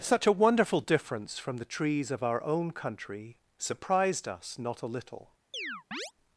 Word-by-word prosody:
Such 240 Hz, -2 st, +4 dB
a 210 Hz, -, +9 dB
wonderful 215 Hz, -4 st, +6 dB
difference 125 Hz, -10 st, 0 dB
from 135 Hz, -2 st, -5 dB
the 120 Hz, -, -8 dB
trees 150 Hz, -2 st, -1 dB
of 130 Hz, -2 st, -4 dB
our 120 Hz, 0 st, +1 dB
own 165 Hz, +2 st, 0 dB
country 110 Hz, -, -9 dB, 0.2 s
surprised 190 Hz, 0 st, +1 dB
us -, -, -8 dB
not 120 Hz, -2 st, -5 dB
a -, -, -4 dB
little. 120 Hz, +1 st, -9 dB
145 Hz, 150 wpm, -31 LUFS, 120-185 Hz, 0.2 s, a